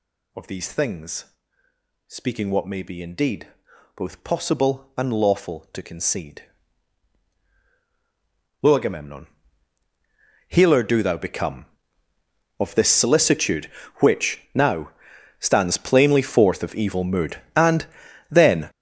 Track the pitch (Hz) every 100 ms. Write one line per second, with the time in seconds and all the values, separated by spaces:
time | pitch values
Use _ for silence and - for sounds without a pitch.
0 | _ _ _ - - 95 - - 135 85
1 | 82 - - _ _ _ _ _ _ _
2 | _ - 131 117 101 98 87 95 90 87
3 | 85 87 143 92 - _ _ - _ -
4 | 92 - - 170 - 143 135 131 - -
5 | 131 110 104 98 - 80 _ - - 85
6 | - 98 76 71 - _ _ _ _ _
7 | _ _ _ _ _ _ _ _ _ _
8 | _ _ _ _ _ _ 143 139 113 82
9 | 73 71 78 _ _ _ _ _ _ _
10 | _ _ _ _ _ - 180 139 110 117
11 | 95 82 92 - 82 65 - _ _ _
12 | _ _ _ _ _ _ 98 - 107 -
13 | 120 151 - 151 - 80 - - - -
14 | 131 - - - _ 127 139 87 73 _
15 | - - - _ - 113 90 - - 131
16 | 143 143 127 - 101 87 87 101 104 92
17 | 90 95 76 - _ 156 165 160 - -
18 | - - _ 160 151 85 78 _